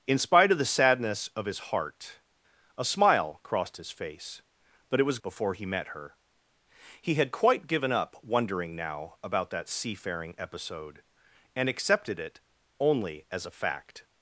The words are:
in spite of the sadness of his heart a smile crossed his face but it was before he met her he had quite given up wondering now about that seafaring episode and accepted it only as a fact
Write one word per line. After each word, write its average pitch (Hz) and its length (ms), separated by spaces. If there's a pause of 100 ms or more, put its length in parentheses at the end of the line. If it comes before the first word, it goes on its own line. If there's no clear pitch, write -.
in 135 100
spite 180 340
of 180 60
the 139 80
sadness 127 680
of 107 100
his 98 140
heart - 600 (540)
a 127 80
smile 123 600
crossed 92 340
his 82 140
face - 500 (480)
but 131 100
it 139 60
was 135 160
before 98 320
he 98 120
met 92 220
her 73 280 (840)
he - 140
had 139 180
quite 214 340
given 135 240
up 107 320
wondering 98 500
now 80 480
about 92 280
that 85 180
seafaring 87 680
episode 82 680 (540)
and 131 100
accepted 127 520
it 80 200 (400)
only 107 520
as 90 140
a 87 60
fact - 540 (160)